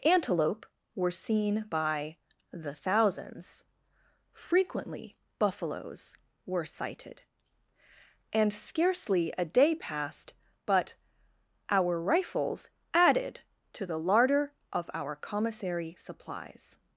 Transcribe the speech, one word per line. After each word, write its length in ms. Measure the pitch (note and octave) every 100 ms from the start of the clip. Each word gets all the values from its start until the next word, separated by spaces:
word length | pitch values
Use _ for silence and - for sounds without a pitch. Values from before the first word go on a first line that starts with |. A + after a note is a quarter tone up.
Antelope 600 | D#4 F4+ D4 E3+ D#3 G#3+ - _ _
were 160 | - F3+
seen 540 | F3 - G#3+ G#3 G#3 G#3+
by 460 | D#3+ D#3 D3+ D3+ D#3+ _ _ _
the 200 | E3+ D#3
thousands, 920 | C#3+ F#3 G#3 G#3+ - - - F3+ - _ _ _ _ _ _ _
frequently 880 | - - F4+ F4+ - - D#3 G3+ _ _ _
buffaloes 760 | G#3 - D#3+ F2 - - - - _ _ -
were 180 | F3+
sighted, 600 | D#3 - A#2+ - - - _ _ _ _ _ _ _ - - _ _
and 220 | A3 G#3+
scarcely 800 | G#3 - - F4 F4+ - F#3 E3 -
a 80 | E3
day 280 | B3 D4+
passed 600 | E4 - D3+ D3 - - _ _ _ -
but 300 | F#3+ - - _ _ _ _ _ _ -
our 300 | G3+ F3+ E3+
rifles 720 | E3+ E4 F4+ D#3 C#3 F#3 - _ _
added 460 | E4+ F4 B3 F#2+ - _ _ _
to 140 | - F3+
the 120 | D#3+
larder 540 | E3 G#3+ C4 C#4+ C#4+ _ _
of 180 | F3+ E3+
our 220 | E3 C#3+ D3
commissary 800 | - G#3 A3+ A3 F#3 F3 E3 F3
supplies. 800 | - - - G#2+ D#2 - - - _